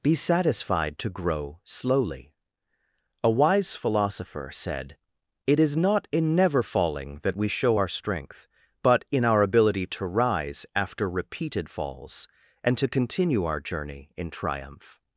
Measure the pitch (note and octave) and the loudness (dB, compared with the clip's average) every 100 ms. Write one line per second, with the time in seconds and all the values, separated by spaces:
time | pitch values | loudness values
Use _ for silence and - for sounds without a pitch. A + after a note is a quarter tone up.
0 | C#3 D#3+ - E3+ F3 - - F2 D#2 D2+ | 2 2 2 2 2 0 0 0 0 -4
1 | G#2+ F#2 F2 D#2 C#2+ D2+ - - B2+ C3+ | -6 -2 -2 -2 -6 -12 -8 -4 0 0
2 | G2+ C2 B1+ _ _ _ _ _ _ _ | 0 -6 -14 _ _ _ _ _ _ _
3 | _ _ A#2 A2+ D3+ G3+ F#3+ - A#2 G#2+ | _ _ 2 4 4 4 0 -2 0 2
4 | G2+ - F#2+ D#2 C#2 - F2+ C#2 C#2 - | 0 -2 -8 -10 -10 -6 -6 -6 -8 -16
5 | _ _ _ _ - D3 D#3 D3 F#3 G#3 | _ _ _ _ 2 4 4 2 2 0
6 | - E3 D#3+ E3 F#3 C#3+ - G#2 E2+ C#2+ | 0 0 2 4 4 2 0 0 0 -2
7 | C#2 D2 G2 F2+ G#2 - B2+ G#2+ F#2+ - | -8 -4 -4 -2 -2 0 2 2 0 -2
8 | - F2 C#2 - _ _ _ _ B2+ B2 | -4 -4 -6 -20 _ _ _ _ 2 2
9 | - C3+ A#2+ G#2+ G2+ A#2 G#2+ F#2+ F#2 - | 2 0 4 4 4 6 4 2 -4 -4
10 | F#2 G2 B2 F2+ C#2+ C#2+ - G2+ F#2+ - | -2 0 0 0 -4 -8 -4 -4 -4 -4
11 | G2 F2+ - - D#3 G#2 D#2 - D2 C2 | -2 -2 -6 -8 -4 -4 -6 -6 -6 -8
12 | - - - _ _ _ - B2 C3 C3+ | -8 -8 -8 _ _ _ 0 2 0 0
13 | B2 - F3+ A#2+ E2 D2+ - E2 D2 C#2+ | 0 0 0 2 0 -4 -4 -6 -6 -12
14 | C#2+ - E2+ - F2 C#2 C#2 C#2 - - | -14 -10 -8 -6 -6 -6 -10 -18 -20 -20
15 | _ | _